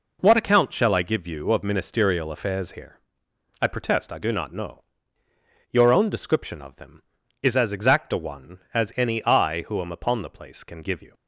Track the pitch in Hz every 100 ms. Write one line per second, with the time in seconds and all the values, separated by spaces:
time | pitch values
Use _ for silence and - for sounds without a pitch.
0 | _ _ 185 233 - 202 143 - 117 92
1 | 87 - 85 78 80 107 101 101 - -
2 | 101 87 78 76 98 95 87 - 69 _
3 | _ _ _ _ _ _ - 113 - 202
4 | - 80 107 104 69 90 92 64 _ _
5 | _ _ _ _ _ _ _ 120 120 139
6 | 220 117 - 156 - 78 69 _ 67 -
7 | _ _ _ _ 135 120 113 101 113 147
8 | - 95 80 71 67 90 _ 117 110 -
9 | 120 113 117 127 80 85 - 101 87 87
10 | - 120 76 - - - - 82 87 87
11 | - _